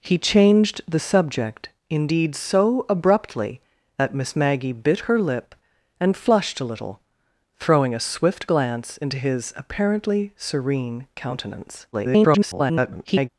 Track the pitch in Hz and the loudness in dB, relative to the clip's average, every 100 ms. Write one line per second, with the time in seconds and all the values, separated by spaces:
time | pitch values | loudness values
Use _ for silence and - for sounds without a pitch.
0 | - 180 - 208 202 208 208 - - 160 | 0 -2 4 6 6 6 2 -2 -6 -4
1 | - 196 156 131 110 - - _ _ 156 | 2 0 0 -4 -6 -8 -20 _ _ -4
2 | 151 165 160 143 - 190 208 247 - 190 | 0 0 -2 -4 -2 2 2 0 -2 0
3 | 185 208 - 127 107 123 _ _ _ - | 4 2 0 -6 -6 -8 _ _ _ -4
4 | 135 139 131 156 143 139 131 117 147 196 | -2 -2 -4 0 0 0 -4 -2 0 0
5 | - 233 175 123 _ _ _ _ _ _ | 0 0 2 -2 _ _ _ _ _ _
6 | 185 190 - 214 - - 123 110 107 95 | 0 0 2 2 2 -6 -8 -6 -10 -14
7 | _ _ _ _ _ _ - 151 131 117 | _ _ _ _ _ _ 4 4 4 -2
8 | - - 170 - - 160 123 120 - - | -6 0 0 0 0 0 2 -4 -8 -8
9 | 143 135 135 127 - - - - 202 208 | -6 -2 -2 -2 -6 -14 -12 -2 0 0
10 | 208 202 202 _ - 147 127 139 120 120 | 0 -2 -4 _ -6 -4 -2 -2 -4 -8
11 | 131 - 123 127 101 107 - - - 107 | -12 -10 -8 -8 -8 -12 -14 -18 -8 -4
12 | 123 208 165 151 - - 147 160 123 - | 2 4 6 4 2 0 0 2 -2 -4
13 | - 196 135 | -2 -2 0